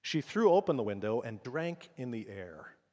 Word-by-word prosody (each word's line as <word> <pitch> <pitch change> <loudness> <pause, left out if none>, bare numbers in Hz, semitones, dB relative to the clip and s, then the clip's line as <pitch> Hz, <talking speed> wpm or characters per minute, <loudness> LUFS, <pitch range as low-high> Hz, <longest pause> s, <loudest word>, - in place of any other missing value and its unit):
She 155 - -1
threw 210 - +4
open 180 -4 +5
the - - 0
window, 105 +3 -2
and 115 -4 -8
drank 170 +5 -5
in 125 -1 -7
the 110 -3 -8
air. 100 -3 -14
125 Hz, 205 wpm, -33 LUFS, 105-170 Hz, -, open